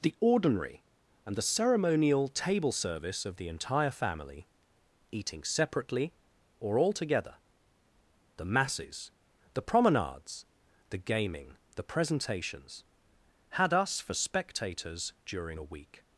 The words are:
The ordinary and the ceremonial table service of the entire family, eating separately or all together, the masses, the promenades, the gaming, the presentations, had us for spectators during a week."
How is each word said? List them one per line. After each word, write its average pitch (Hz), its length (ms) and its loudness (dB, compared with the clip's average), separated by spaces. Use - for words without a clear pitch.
The 160 180 0
ordinary 151 640 4
and 101 100 -4
the 110 80 -2
ceremonial 160 840 4
table 170 440 0
service 85 540 -4
of 92 100 -6
the 90 120 -8
entire 131 440 0
family, 73 560 -6
eating 95 320 -8
separately 143 720 -2
or 110 200 0
all 180 120 4
together, 147 440 -2
the 82 80 -8
masses, 117 680 -2
the - 80 0
promenades, 123 840 2
the 101 80 -6
gaming, 92 600 -2
the - 80 -6
presentations, 123 1000 -4
had 180 240 2
us 190 260 0
for - 160 -6
spectators - 1000 -4
during 82 340 -6
a 78 60 -10
week." 73 420 -16